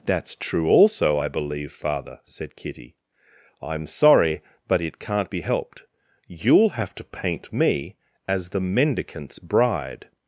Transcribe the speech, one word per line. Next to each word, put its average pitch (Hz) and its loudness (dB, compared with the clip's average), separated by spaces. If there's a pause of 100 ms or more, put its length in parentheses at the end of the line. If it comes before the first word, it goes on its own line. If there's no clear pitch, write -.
"That's 90 -2
true 82 -2
also, 87 4
I 73 -2
believe, 73 -6
father," 65 -6
said - -12
Kitty. - -12 (680)
"I'm 78 -6
sorry; 95 4 (260)
but 90 2
it 82 -6
can't 104 -4
be 85 -6
helped. 101 -4 (420)
You'll 131 4
have 107 -6
to - -12
paint - -6
me 98 -2 (300)
as 92 -2
'The 95 -2
Mendicant's 92 -2
Bride.'" 85 0 (200)